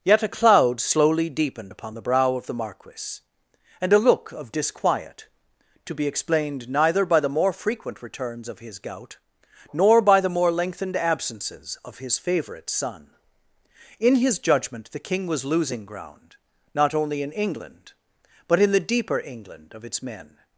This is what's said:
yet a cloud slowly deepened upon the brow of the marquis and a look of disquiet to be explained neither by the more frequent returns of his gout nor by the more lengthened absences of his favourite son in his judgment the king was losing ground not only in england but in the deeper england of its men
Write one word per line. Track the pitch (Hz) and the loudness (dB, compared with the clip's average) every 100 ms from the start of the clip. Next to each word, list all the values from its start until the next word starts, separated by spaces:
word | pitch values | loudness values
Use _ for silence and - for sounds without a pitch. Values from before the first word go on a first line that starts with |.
yet | 180 214 | 4 4
a | 214 | 2
cloud | - 226 190 127 123 | 2 6 6 6 0
slowly | - 151 151 160 165 | -2 4 4 2 -2
deepened | 143 147 - 98 | -2 -4 -4 -14
upon | 98 113 | -12 -12
the | 110 | -8
brow | 110 131 131 127 | 0 2 2 0
of | 120 | -6
the | |
marquis | 120 110 - 90 - - - _ _ _ _ _ _ | -6 -6 -10 -20 -14 -14 -14 _ _ _ _ _ _
and | 185 | 4
a | 208 | 6
look | 240 196 - | 6 4 0
of | 120 123 | -14 -6
disquiet | 156 139 - 185 127 80 - - _ _ _ _ _ - | -4 -4 0 0 0 -4 -18 -20 _ _ _ _ _ -10
to | |
be | 151 147 | -4 -2
explained | 143 - 160 147 143 120 | -4 0 0 0 -8 -4
neither | 139 160 175 180 | 2 2 2 2
by | 165 | 2
the | 139 | 2
more | 143 190 | 0 0
frequent | 170 208 233 - 107 | 0 -4 -4 -8 -10
returns | 117 - 127 120 117 | -14 -8 -8 -8 -12
of | 104 | -12
his | 117 98 | -14 -12
gout | 110 95 120 - _ _ _ _ - | -12 -12 -16 -20 _ _ _ _ -10
nor | 151 202 226 | 2 6 6
by | 202 196 | 8 6
the | 185 | 4
more | 175 175 | 2 0
lengthened | 170 180 180 185 180 | 0 -4 -4 -6 -2
absences | 165 156 - 110 - 78 - - | -2 -2 -4 -8 -10 -12 -14 -14
of | - - | -14 -12
his | 127 - | -8 -6
favourite | - 180 131 82 - | -2 -2 -4 -12 -8
son | - 131 92 71 _ _ _ _ _ _ _ - - | -6 -6 -10 -20 _ _ _ _ _ _ _ -20 0
in | 233 262 | 2 4
his | 262 214 | 2 0
judgment | - 139 - 117 - | 2 2 2 -12 -10
the | 143 | -12
king | - 185 180 | -4 -4 -2
was | 151 | -4
losing | 135 165 139 120 98 | 0 0 0 -6 -8
ground | 101 80 73 82 - _ _ _ | -12 -14 -18 _ -20 _ _ _
not | 143 147 | 0 0
only | 156 151 147 | 0 -2 -4
in | 143 | -6
england | 160 208 127 78 - - _ _ _ _ _ _ | -4 -4 -4 -12 -18 -20 _ _ _ _ _ _
but | 175 | 4
in | 202 | 4
the | 196 | 2
deeper | 160 240 220 135 | 0 -2 -2 -4
england | 139 120 95 80 78 | -4 -14 -14 -18 -18
of | 113 | -16
its | 117 - | -10 -10
men | 131 104 76 _ _ | -8 -12 -16 _ _